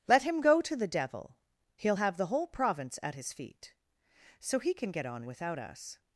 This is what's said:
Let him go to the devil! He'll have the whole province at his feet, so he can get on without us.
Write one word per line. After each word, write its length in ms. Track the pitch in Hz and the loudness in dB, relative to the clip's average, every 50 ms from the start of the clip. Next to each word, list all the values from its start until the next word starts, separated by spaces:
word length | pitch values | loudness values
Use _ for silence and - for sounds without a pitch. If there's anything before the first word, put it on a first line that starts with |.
| _ | _
Let 160 | - 240 269 247 | 8 6 6 6
him 180 | 311 339 320 | 2 -2 4
go 200 | 294 302 302 320 | 6 8 8 8
to 140 | 330 - 320 | 6 -2 -2
the 120 | 247 214 | -4 -4
devil! 500 | 170 - 165 135 131 - 104 - - - _ _ _ _ _ _ _ _ | -2 0 -2 -2 -2 -6 -10 -12 -12 -18 _ _ _ _ _ _ _ _
He'll 200 | _ - 208 208 | _ 0 0 2
have 220 | 185 208 202 180 | 2 2 0 0
the 100 | 175 190 | 0 -2
whole 200 | 165 226 294 349 | 0 0 0 0
province 500 | 339 - - 262 226 175 147 135 127 - - | -2 -2 0 0 2 2 0 -6 -10 -10 -6
at 140 | - 147 143 | -8 -8 -8
his 200 | 139 127 - - | -6 -12 -12 -10
feet, 400 | - 131 - - _ - - _ _ _ _ _ _ _ _ _ - - - - _ | -10 -12 -12 -14 _ -20 -20 _ _ _ _ _ _ _ _ _ -20 -20 -20 -20 _
so 200 | - - 262 254 | -6 -2 -2 0
he 140 | - 339 370 | 0 -2 -2
can 180 | - - 196 | -2 -4 -4
get 140 | 170 160 135 | -4 -4 -6
on 200 | 123 120 120 117 | -6 -8 -8 -10
without 340 | 123 123 - 170 170 170 139 | -10 -8 -6 -6 -6 -4 -6
us. 380 | 113 - - - - - - _ _ _ _ | -8 -10 -12 -14 -16 -16 -16 _ _ _ _